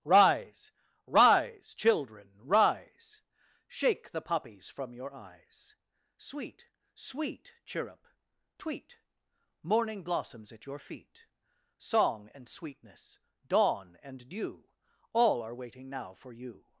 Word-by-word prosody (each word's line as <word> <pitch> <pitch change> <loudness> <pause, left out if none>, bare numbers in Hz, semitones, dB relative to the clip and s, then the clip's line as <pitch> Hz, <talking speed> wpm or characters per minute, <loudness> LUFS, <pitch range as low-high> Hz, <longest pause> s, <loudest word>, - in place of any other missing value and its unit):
Rise! 195 - +5 0.3
rise! 445 -5 +6
children, 110 - +1
rise! 320 - +2 0.5
Shake - - 0
the 160 -2 -5
poppies 115 - -4
from 130 -3 -8
your 135 +3 -9
eyes. 430 - -13 0.4
Sweet! 290 - -7 0.3
sweet! 315 - -4
chirrup! - - -7 0.5
tweet! 315 - -8 0.6
Morning 215 +2 0
blossoms 120 -11 -2
at 110 -1 -17
your 140 +1 -8
feet. 455 - -15 0.5
Song 110 - +1
and 125 -4 -6
sweetness, 125 - -4 0.3
dawn 90 -3 +2
and 130 -3 -14
dew, 200 +10 -8 0.4
All 230 - +4
are 110 +1 -8
waiting 125 +1 -12
now 130 -9 -8
for 125 +3 -15
you. 115 -4 -13
145 Hz, 110 wpm, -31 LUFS, -, 0.6 s, rise